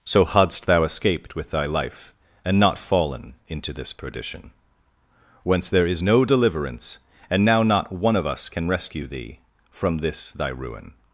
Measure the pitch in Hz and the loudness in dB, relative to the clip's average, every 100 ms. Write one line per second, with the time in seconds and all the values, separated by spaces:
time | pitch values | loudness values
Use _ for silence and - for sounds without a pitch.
0 | - 104 87 101 92 - - 85 80 - | 2 2 4 4 2 0 2 2 2 0
1 | 104 85 - 82 76 78 73 78 73 - | 0 -2 -6 -10 -6 -4 -2 -4 -6 -12
2 | - _ _ _ 92 98 101 - - 92 | -20 _ _ _ 0 4 4 2 0 2
3 | 78 62 58 - _ 78 - 69 65 - | 2 -6 -14 -20 _ -10 -8 -8 -10 -10
4 | 69 58 - - - _ _ _ _ _ | -12 -10 -12 -14 -18 _ _ _ _ _
5 | _ _ _ _ 90 92 - 95 87 85 | _ _ _ _ 0 0 2 2 2 0
6 | 92 117 127 135 117 80 69 60 - - | 4 4 4 4 2 0 -8 -6 -8 -8
7 | _ _ - 95 107 113 113 101 - 92 | _ _ -2 2 4 4 4 2 0 -2
8 | 107 107 73 69 - 87 85 90 - 80 | 2 2 0 -4 -6 -4 -2 -2 -2 -8
9 | 67 67 58 - _ _ _ - 92 82 | -8 -10 -12 -16 _ _ _ -4 -2 0
10 | 76 - - - 71 64 64 53 50 _ | -4 -4 -10 -6 -6 -6 -10 -12 -16 _
11 | _ | _